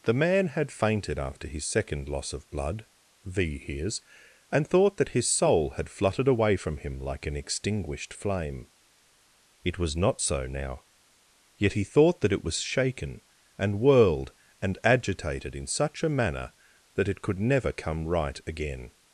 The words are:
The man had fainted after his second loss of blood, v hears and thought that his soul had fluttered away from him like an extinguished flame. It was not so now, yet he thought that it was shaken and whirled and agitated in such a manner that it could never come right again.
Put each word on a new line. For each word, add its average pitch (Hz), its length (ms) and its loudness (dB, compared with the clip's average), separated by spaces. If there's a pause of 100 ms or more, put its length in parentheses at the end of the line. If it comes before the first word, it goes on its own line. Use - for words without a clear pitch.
The 117 100 2
man 180 340 4
had 147 240 -2
fainted 104 480 0
after 67 280 -6
his 76 180 -8
second 73 440 -2
loss 69 240 -6
of 67 160 -12
blood, 73 360 -6 (380)
v 90 360 -2
hears 73 420 -6 (500)
and 151 160 2
thought 196 300 4
that - 120 2
his 120 200 0
soul 92 420 4
had - 180 -6
fluttered 98 380 0
away 110 300 4
from 78 200 -4
him 67 220 -8
like 67 260 -6
an 73 100 -4
extinguished 73 800 -6
flame. 76 540 -4 (960)
It 87 140 -2
was 82 180 -2
not 98 260 2
so 67 260 -2
now, 67 380 -8 (760)
yet 101 140 2
he 101 120 -2
thought 160 360 6
that 98 120 2
it - 120 -2
was 80 160 -4
shaken 131 600 -4 (380)
and 101 220 0
whirled 110 520 6 (300)
and 95 220 -2
agitated 80 720 0
in 69 100 -8
such - 360 -4
a 160 80 0
manner 87 420 -2 (420)
that 98 140 0
it 98 140 -4
could 95 180 -4
never 120 320 2
come 80 340 -4
right 80 400 -2
again. 71 460 -8 (220)